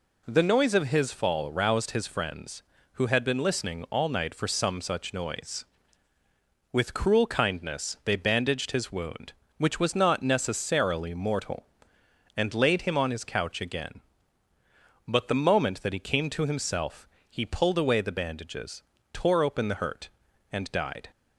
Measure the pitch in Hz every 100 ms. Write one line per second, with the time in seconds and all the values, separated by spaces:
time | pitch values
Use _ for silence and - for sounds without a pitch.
0 | _ _ - 120 175 240 277 202 139 151
1 | 135 - 95 80 73 78 104 113 - 117
2 | - - 80 76 - - _ _ _ -
3 | 123 127 123 127 170 185 95 85 - 123
4 | 156 110 82 - 104 - 104 90 - 87
5 | - 92 85 - - - - _ _ _
6 | _ _ _ _ _ _ _ 120 120 -
7 | 190 214 233 - 110 92 82 71 - -
8 | - 101 107 113 127 135 - 131 113 92
9 | 82 - - - _ _ 156 - 170 190
10 | 185 156 131 131 - 113 - 156 101 82
11 | 85 87 101 101 - - _ _ _ _
12 | _ _ _ - 107 110 135 175 - 156
13 | 131 120 - 104 85 - 92 85 78 -
14 | _ _ _ _ _ _ _ _ _ _
15 | - 120 - 131 151 208 117 95 101 95
16 | - 139 151 - 147 147 - 90 76 -
17 | - _ _ - 113 - 175 170 143 113
18 | 101 90 85 78 82 - 53 - _ _
19 | _ - 175 175 147 - 107 98 85 -
20 | - _ _ _ _ 101 92 92 71 -
21 | - _ _